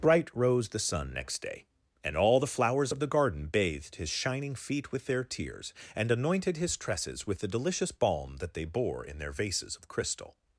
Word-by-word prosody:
Bright 160 0 +6
rose 125 -2 +4
the 110 - -4
sun 70 -10 0
next 65 0 -4
day; - - -8 0.4
and - - -2
all 130 - +8
the 135 -2 0
flowers 135 +5 +3
of 150 - -3
the 150 -2 0
garden 125 - +3
Bathed 80 -5 0
his - - -4
shining 135 +1 -1
feet 135 +3 -4
with 130 - -5
their 130 -1 +1
tears, 125 - -7 0.2
and 110 +2 +1
anointed 180 +9 +2
his 175 +2 0
tresses - - -3
With 100 -3 -3
the 105 - -3
delicious 175 - 0
balm 70 -2 0
that 85 +4 -8
they 80 - -4
bore 80 - -2
in 75 +2 -12
their 75 -1 -6
vases 90 +5 -2
of - - -22
crystal. - - -3
125 Hz, 205 wpm, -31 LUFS, -, 0.4 s, all